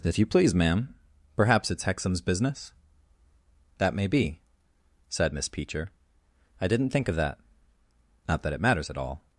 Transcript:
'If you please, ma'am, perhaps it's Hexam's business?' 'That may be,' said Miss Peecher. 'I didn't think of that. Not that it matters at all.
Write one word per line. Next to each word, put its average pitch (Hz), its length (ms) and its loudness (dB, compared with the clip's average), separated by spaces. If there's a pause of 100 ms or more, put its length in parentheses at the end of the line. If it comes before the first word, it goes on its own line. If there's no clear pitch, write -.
'If 85 140 0
you 107 80 6
please, 165 300 4
ma'am, 87 400 2 (400)
perhaps 110 340 4
it's - 140 -4
Hexam's 92 380 -2
business?' 113 520 -4 (1040)
'That 92 160 0
may 98 140 -2
be,' 92 340 0 (680)
said 78 260 0
Miss 71 140 -6
Peecher. 78 400 -6 (760)
'I 92 60 0
didn't 123 220 2
think 135 180 -2
of 87 80 -2
that. 76 220 -2 (880)
Not 80 160 -2
that 73 100 -2
it 69 80 -6
matters 95 280 0
at 67 80 -8
all. 65 260 -8 (140)